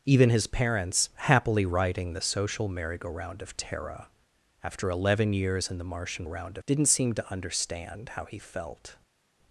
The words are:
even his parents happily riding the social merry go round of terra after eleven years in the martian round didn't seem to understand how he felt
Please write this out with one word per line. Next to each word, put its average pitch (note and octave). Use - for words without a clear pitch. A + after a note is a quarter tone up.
even C3
his A2+
parents G#2+
happily A#2
riding F2+
the E2
social G#2
merry F2
go F2
round F2
of -
terra D#2
after F2+
eleven G2+
years F#2+
in F#2
the F2
martian F2
round F2
didn't C#3+
seem B2+
to G#2+
understand F2+
how F2
he G2+
felt -